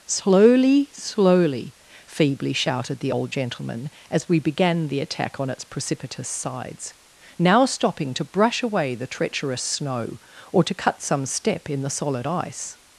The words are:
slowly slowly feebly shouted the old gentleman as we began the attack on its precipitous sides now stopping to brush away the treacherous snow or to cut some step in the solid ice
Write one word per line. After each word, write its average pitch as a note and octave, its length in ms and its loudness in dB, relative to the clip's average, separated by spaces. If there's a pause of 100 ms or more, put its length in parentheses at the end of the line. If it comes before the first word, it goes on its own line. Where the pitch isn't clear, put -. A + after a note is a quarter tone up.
slowly B3+ 840 6
slowly F3+ 800 2 (320)
feebly C#3 460 0
shouted C3 460 -2
the C3+ 120 -2
old B2+ 240 -2
gentleman C3 600 -6 (200)
as - 180 -2
we E3 120 4
began E3 480 0
the C#3 120 -2
attack - 400 -6
on C3+ 80 -4
its B2+ 160 -8
precipitous - 640 -8
sides - 680 -10 (440)
now G3 280 6
stopping E3 480 -2
to D#3+ 100 -4
brush G#3+ 380 0
away F3+ 320 -2
the A#2+ 120 -6
treacherous - 560 -4
snow B2+ 560 -4 (340)
or F3 120 4
to - 100 -2
cut - 280 0
some C#3 240 -2
step - 440 -4
in C#3 120 -4
the C#3 80 -4
solid C#3 380 -4
ice - 500 -6 (220)